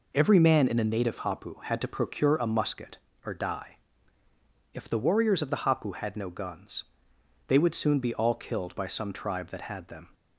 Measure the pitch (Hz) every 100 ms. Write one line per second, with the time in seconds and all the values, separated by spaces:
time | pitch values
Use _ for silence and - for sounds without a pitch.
0 | _ 135 156 196 160 156 131 117 110 113
1 | 117 - 104 95 90 - - 117 123 -
2 | 120 - 147 143 113 110 - - - -
3 | _ _ - 87 95 85 - - _ _
4 | _ _ _ _ _ _ _ 120 - 113
5 | 131 214 226 185 135 139 - 131 107 -
6 | 107 104 95 87 92 85 101 - - _
7 | _ _ _ _ - 139 170 - 151 147
8 | 120 113 113 117 - 110 90 - 95 -
9 | 104 95 104 92 87 90 - 101 87 82
10 | 82 _ _